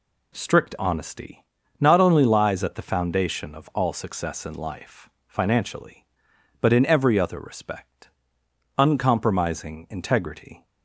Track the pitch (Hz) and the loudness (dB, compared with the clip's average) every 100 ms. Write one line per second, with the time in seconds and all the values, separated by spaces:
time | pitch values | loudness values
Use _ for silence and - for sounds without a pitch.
0 | _ _ _ - - 170 - - 95 80 | _ _ _ -16 2 2 2 -4 -2 -2
1 | - - - - _ _ _ _ 147 175 | -6 -14 -16 -20 _ _ _ _ 4 6
2 | 185 160 127 107 107 95 92 - - 92 | 6 6 4 4 2 0 -4 -6 -4 -2
3 | 87 92 90 - 78 80 - - 90 - | 0 0 -2 -4 -10 -14 -10 -4 -4 -4
4 | - - 82 - 80 78 78 69 - - | -12 -8 -8 -8 -12 -8 -10 -10 -16 -20
5 | - _ _ - 98 117 - - - - | -20 _ _ -4 0 0 -2 -12 -16 -20
6 | _ _ _ _ _ _ 117 120 135 156 | _ _ _ _ _ _ 2 4 4 4
7 | 131 104 87 85 - - - - _ _ | 4 2 0 -4 -12 -16 -14 -14 _ _
8 | - _ _ _ _ _ _ - 143 139 | -20 _ _ _ _ _ _ 0 2 2
9 | 131 117 113 95 85 80 80 78 - 98 | 2 2 2 2 0 -4 -8 -14 -10 -10
10 | - 120 82 - - - _ _ | -2 -2 -2 -12 -18 -20 _ _